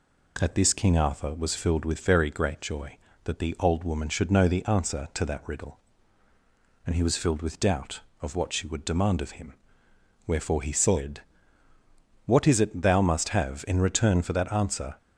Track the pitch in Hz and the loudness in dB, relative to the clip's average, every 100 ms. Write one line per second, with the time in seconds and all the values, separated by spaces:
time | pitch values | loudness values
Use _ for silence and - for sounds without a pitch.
0 | _ _ _ - 92 - 92 - 98 82 | _ _ _ -2 0 2 2 4 4 4
1 | 73 71 73 78 80 - 90 80 80 80 | 2 -2 -6 -4 -4 -2 0 0 0 -2
2 | - 90 76 - 76 71 - 76 71 - | 2 4 2 -2 -4 -4 -10 -10 -10 -16
3 | _ _ - 80 82 82 92 80 85 78 | _ _ -10 -6 -6 0 0 0 -2 -4
4 | 76 - 87 98 90 90 - 104 78 69 | -4 -2 2 4 4 2 0 -2 -2 -6
5 | 69 - 82 71 - 73 69 - _ _ | -8 -6 -4 -6 -8 -10 -10 -16 _ _
6 | _ _ _ _ _ _ _ _ - 82 | _ _ _ _ _ _ _ _ -4 0
7 | 85 - 90 78 80 - 104 73 - - | 0 0 -2 -2 -6 -2 0 0 -6 -16
8 | - _ 71 90 78 - 80 73 78 82 | -18 _ -8 -4 -4 -4 -6 -8 -2 0
9 | 101 87 71 - 69 - _ _ _ _ | 2 0 -4 -12 -18 -20 _ _ _ _
10 | _ _ - 80 - 78 67 71 - 87 | _ _ -4 -4 -2 -2 -2 0 2 0
11 | 69 71 - _ _ _ _ _ _ _ | -2 -12 -18 _ _ _ _ _ _ _
12 | _ _ - 120 156 113 107 90 95 92 | _ _ 2 4 6 4 2 2 4 6
13 | 92 80 - 104 67 69 - 90 92 - | 4 2 0 -2 -2 -6 -2 0 2 2
14 | 113 90 82 87 90 107 98 - 67 - | 4 2 2 -2 0 -2 -2 -4 -8 -12
15 | _ | _